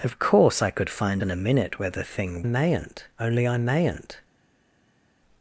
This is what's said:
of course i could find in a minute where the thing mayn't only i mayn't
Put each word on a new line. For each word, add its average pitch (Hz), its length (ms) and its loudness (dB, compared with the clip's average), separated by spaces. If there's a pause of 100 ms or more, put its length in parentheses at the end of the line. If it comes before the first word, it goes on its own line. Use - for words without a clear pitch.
of 127 160 -4
course 185 420 6
i 101 100 2
could - 180 -2
find 98 340 -2
in 95 100 0
a 90 60 -2
minute 107 440 0
where 95 120 -2
the 92 140 -6
thing 90 400 -6
mayn't 123 640 -2 (120)
only 117 300 0
i 120 100 0
mayn't 123 640 -2 (1200)